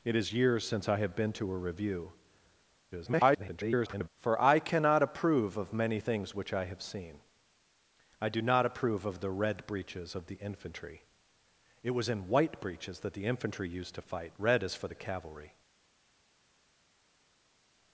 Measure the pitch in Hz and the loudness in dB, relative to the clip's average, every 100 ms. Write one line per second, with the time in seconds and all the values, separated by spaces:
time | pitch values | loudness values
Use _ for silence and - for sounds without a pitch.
0 | 120 113 92 113 127 117 - 107 95 101 | 2 2 2 4 4 4 0 -2 2 2
1 | 101 87 107 107 98 92 90 85 104 90 | 2 0 -2 0 -4 -2 -4 -2 -2 -2
2 | 82 - _ _ _ _ _ _ _ 90 | -6 -14 _ _ _ _ _ _ _ -12
3 | 80 156 127 147 95 82 107 123 113 101 | -2 4 6 4 0 -6 0 0 0 -4
4 | 82 _ 120 110 127 156 156 165 151 151 | -6 _ 0 4 6 4 2 2 4 4
5 | 139 - 170 147 104 101 92 110 113 107 | 2 2 2 4 2 -2 -4 0 0 0
6 | 110 110 98 101 - 98 92 95 - 104 | 0 -2 -2 -6 -4 -2 -4 -8 -10 -10
7 | 85 73 _ _ _ _ _ _ _ _ | -12 -16 _ _ _ _ _ _ _ _
8 | _ _ 110 110 117 127 120 - 123 104 | _ _ -2 0 4 4 4 2 0 2
9 | 101 87 98 95 107 98 - 101 92 92 | -2 -4 -4 0 0 0 -4 -6 -6 -10
10 | 85 95 85 95 101 98 87 82 78 80 | -8 -8 -8 -8 -8 -8 -10 -12 -14 -16
11 | _ _ _ _ _ _ _ _ 117 123 | _ _ _ _ _ _ _ _ -2 0
12 | 117 110 90 127 160 - 98 85 - 87 | 0 -2 4 4 4 -2 -8 -6 -10 -6
13 | 101 101 104 127 110 98 92 90 90 - | -6 -2 -2 0 -2 -4 -6 -6 -8 -12
14 | - 87 82 - 107 123 92 - 92 - | -8 -8 -8 0 4 4 2 -6 -8 -8
15 | - 92 82 76 76 _ _ _ _ _ | -6 -6 -8 -16 -18 _ _ _ _ _
16 | _ _ _ _ _ _ _ _ _ _ | _ _ _ _ _ _ _ _ _ _
17 | _ _ _ _ _ _ _ _ _ | _ _ _ _ _ _ _ _ _